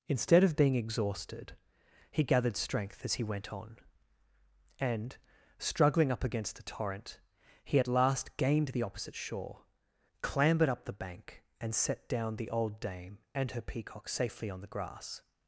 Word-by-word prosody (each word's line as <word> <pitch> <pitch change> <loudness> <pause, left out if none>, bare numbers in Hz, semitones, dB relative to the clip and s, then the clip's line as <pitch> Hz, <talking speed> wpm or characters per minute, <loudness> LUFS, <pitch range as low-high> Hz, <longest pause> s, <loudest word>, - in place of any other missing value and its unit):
Instead 150 - +7
of 180 -5 +5
being 140 -4 +5
exhausted 110 -5 -3 0.6
he 155 - +3
gathered 125 -5 +3
strength 100 -1 -3
as - - +1
he 120 - 0
went 105 -1 -5
on; 110 +3 -10 1.0
and, 120 -1 -2 0.4
struggling 150 -1 +4
up 125 - -3
against 115 -5 -2
the - - -15
torrent, 100 -2 -6 0.4
he 140 - +3
at 130 -2 +4
last 125 +1 +3
gained 150 +1 +3
the 125 -1 -1
opposite 100 -4 -5
shore, - - -7 0.6
clambered 160 +2 +4
up 125 - -3
the - - -6
bank 90 -3 -12 0.2
and 115 0 -3
set - - +1
down 115 -2 -2
the 115 - -5
old 110 -2 -1
dame 95 0 -8 0.2
and 135 -2 -1
her 120 - -5
peacock 110 -1 -10
safely 115 -3 -2
on 95 -1 -8
the 100 - -14
grass. - - -7
115 Hz, 160 wpm, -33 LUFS, 105-135 Hz, 1.0 s, Instead